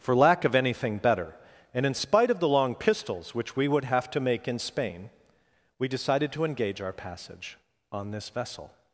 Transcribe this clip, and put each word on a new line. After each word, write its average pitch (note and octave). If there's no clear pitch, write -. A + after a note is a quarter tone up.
For B2+
lack D#3
of C3+
anything B2
better, F#2+
and B2+
in C3+
spite A#3
of G3
the E3+
long C3+
pistols A#2
which A#2
we C#3
would C#3+
have B2+
to C#3
make B2
in A#2+
Spain, G2+
we C3
decided C#3
to D#3+
engage A#2+
our F#2+
passage -
on G#2
this G#2+
vessel. A#2